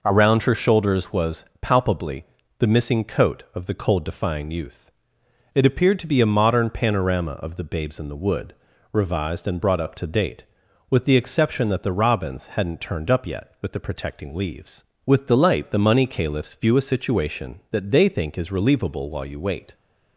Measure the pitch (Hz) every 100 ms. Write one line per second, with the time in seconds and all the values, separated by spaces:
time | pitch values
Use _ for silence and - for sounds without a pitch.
0 | 107 98 107 113 131 113 - 110 101 95
1 | - 95 82 80 - _ - 127 - 87
2 | 80 67 - _ _ _ 113 117 - 117
3 | 104 - 98 64 - - 90 98 - 95
4 | 80 - 92 76 76 82 69 _ _ _
5 | _ _ _ _ _ 139 131 - 180 202
6 | 156 135 110 104 110 120 117 - 117 101
7 | 92 92 82 - 82 85 78 85 76 78
8 | 73 71 98 76 - _ _ _ _ 107
9 | 92 82 76 85 - 90 98 90 80 -
10 | 82 101 82 - _ _ _ _ _ 127
11 | 143 131 - - 151 - 110 92 101 92
12 | 113 113 80 65 - - 87 82 - 82
13 | 80 127 87 - - _ 98 - - 87
14 | 82 - 73 80 95 - - - _ _
15 | - 135 - 123 175 85 69 104 107 120
16 | 131 - 78 76 - - 113 127 - 127
17 | - 107 76 - 64 73 _ 107 98 131
18 | 190 - 78 92 85 95 110 139 90 73
19 | 71 73 69 71 95 87 - _ _ _
20 | _